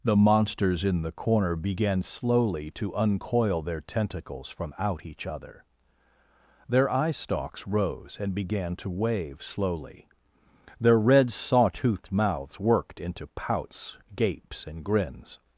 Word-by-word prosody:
The 110 -3 +3
monsters 105 -3 +4
in 90 -4 +1
the 80 - -4
corner 100 -2 +1
began 95 +2 0
slowly 110 -9 0
to 100 +1 -6
uncoil 105 -2 +1
their 80 0 -5
tentacles 110 +5 -5
from 80 -4 -8
out 95 -5 -2
each 80 -3 -10
other. - - -10 1.0
Their 130 +2 +4
eye 145 +6 +2
stalks 135 - -5
rose 100 -2 -2
and 100 -2 -2
began 95 -2 -3
to - - -7
wave 95 - -2
slowly. 90 -6 -5 0.7
Their 115 0 +7
red 130 +3 +7
saw 120 +2 +4
toothed 105 -1 -2
mouths 95 -7 -1
worked 115 +4 +1
into 85 0 -7
pouts, - - -5 0.2
gapes - - -2
and 80 +1 -11
grins. 100 -4 -2
100 Hz, 135 wpm, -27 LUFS, 90-110 Hz, 1.0 s, Their